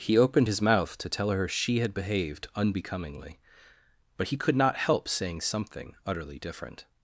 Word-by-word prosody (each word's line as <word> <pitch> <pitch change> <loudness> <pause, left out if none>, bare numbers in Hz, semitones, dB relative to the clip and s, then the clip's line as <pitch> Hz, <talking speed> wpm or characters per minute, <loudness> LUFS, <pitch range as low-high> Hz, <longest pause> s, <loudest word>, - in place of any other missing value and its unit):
He 110 - +3
opened 130 +2 +6
his 105 -1 0
mouth 110 -4 +3
to - - -7
tell 100 +1 -1
her 95 -2 0
she 120 +6 +1
had 115 -4 -1
behaved 95 -6 -3
unbecomingly, 95 -7 -4 0.8
but - - -2
he 140 - -3
could 150 +1 +1
not 135 0 +4
help - - +1
saying 85 -4 0
something 105 +5 -3
utterly 75 -4 -6
different. - - -11
100 Hz, 170 wpm, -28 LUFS, 90-115 Hz, 0.8 s, opened